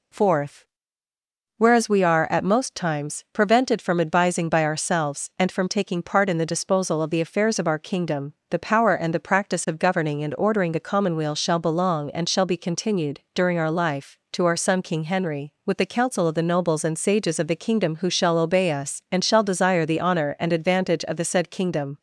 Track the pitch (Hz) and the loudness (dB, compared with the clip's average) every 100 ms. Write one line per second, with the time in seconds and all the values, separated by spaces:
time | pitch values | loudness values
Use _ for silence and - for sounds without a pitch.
0 | _ - 202 156 143 - _ _ _ _ | _ 0 2 2 -2 -12 _ _ _ _
1 | _ _ _ _ _ _ 226 240 226 202 | _ _ _ _ _ _ 4 4 4 2
2 | 175 160 160 170 175 226 262 - 175 151 | 4 4 2 0 2 0 0 -4 -4 -2
3 | 147 - _ - 202 233 262 214 - 175 | -4 -10 _ -2 4 4 2 -2 0 0
4 | 160 175 180 175 165 165 151 156 - 175 | 2 2 2 0 0 0 0 -2 -2 -2
5 | 151 143 - - 185 - 185 208 190 175 | -2 -6 -12 -2 -2 0 -2 -2 -2 -4
6 | - 196 196 165 160 170 - 190 180 160 | 0 0 2 0 -2 -4 0 0 0 -2
7 | 156 233 - 208 220 220 170 156 - 185 | 0 -2 -2 0 0 0 0 -2 -2 -4
8 | 165 143 143 _ _ 170 - 220 226 170 | -2 -4 -6 _ _ -6 0 2 2 2
9 | 165 165 - 196 202 180 - 160 180 180 | 0 -4 0 -2 0 -4 -4 0 0 0
10 | 156 147 151 - 202 214 175 160 - 202 | -2 -2 -4 -2 0 0 0 -2 -2 0
11 | 196 160 151 151 - 170 165 160 185 160 | 0 0 -2 -2 -2 0 0 0 0 -2
12 | 147 - 170 - 185 180 - 170 220 202 | -4 -4 -2 0 0 -2 -4 -4 -2 -2
13 | 147 135 _ - 180 175 160 165 170 139 | -2 -6 _ -2 0 0 0 0 -2 -4
14 | - _ _ - 175 170 - 185 - 160 | -10 _ _ 0 0 2 0 0 -2 -6
15 | 156 190 185 143 147 _ - 190 190 233 | -2 -2 -2 -6 -10 _ -6 -2 -2 0
16 | 254 - 165 160 170 175 175 156 165 160 | -2 0 0 0 0 0 0 0 -2 0
17 | - 208 185 160 160 165 - 226 180 156 | 0 2 0 -2 -2 -2 0 0 0 0
18 | 185 - 180 165 165 185 180 143 139 - | -2 0 2 2 2 2 2 -2 -6 -10
19 | _ 185 - 220 202 180 185 180 160 160 | _ -2 2 2 2 0 2 2 2 0
20 | 170 175 147 - 170 170 160 185 185 165 | 0 0 -2 -2 -2 0 2 0 2 -2
21 | - 160 170 185 170 - 185 160 139 143 | -2 -4 0 0 -2 -2 -2 -2 -4 -8